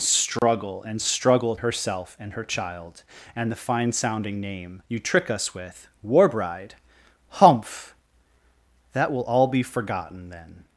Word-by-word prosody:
Struggle 110 -5 +2
and 110 0 -7
struggle 125 0 +2
herself 115 -6 -4
and 105 -1 -13
her 115 - -8
child; 85 -4 -7 0.3
and 115 -1 -3
the 115 - -7
fine 120 -1 -1
sounding 110 -4 -3
name 95 -2 -11
you 115 -2 -6
trick - - +1
us - - -2
with 90 -1 -15
war - - +6
bride! - - -7 0.5
Humph! - - +4 1.0
that 160 - 0
will 125 -3 -3
all 130 +3 +3
be 130 -1 0
forgotten 95 -7 -7
then. 85 -2 -19
110 Hz, 140 wpm, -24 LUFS, 95-120 Hz, 1.0 s, war